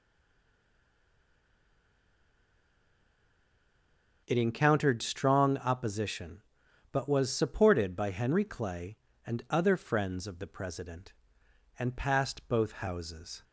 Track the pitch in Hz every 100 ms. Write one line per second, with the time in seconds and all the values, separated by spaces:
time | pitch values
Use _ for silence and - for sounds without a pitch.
0 | _ _ _ _ _ _ _ _ _ _
1 | _ _ _ _ _ _ _ _ _ _
2 | _ _ _ _ _ _ _ _ _ _
3 | _ _ _ _ _ _ _ _ _ _
4 | _ _ - 120 117 113 151 151 147 117
5 | - - 135 139 139 135 123 127 120 101
6 | 101 - 92 92 _ _ _ _ _ 139
7 | 123 139 131 - 160 - 214 160 95 90
8 | 104 90 123 175 208 - 104 87 87 110
9 | _ _ - 117 - 156 180 185 - 110
10 | 95 92 95 87 95 - 92 85 87 85
11 | - - _ _ _ _ _ - 123 127
12 | 139 135 135 - - 117 107 - 95 87
13 | 82 80 82 - _